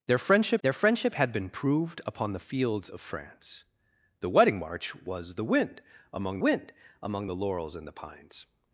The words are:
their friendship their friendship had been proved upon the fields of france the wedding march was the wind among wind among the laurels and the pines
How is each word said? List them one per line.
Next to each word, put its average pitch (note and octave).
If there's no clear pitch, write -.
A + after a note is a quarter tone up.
their B2
friendship G#3+
their C3
friendship A3+
had C3
been G2
proved D3+
upon G#2
the F2+
fields A#2+
of -
france -
the F2
wedding C#3
march E2+
was F2+
the G#2+
wind B3
among C#3
wind C4+
among G2+
the F2+
laurels F2+
and D#2
the D2
pines -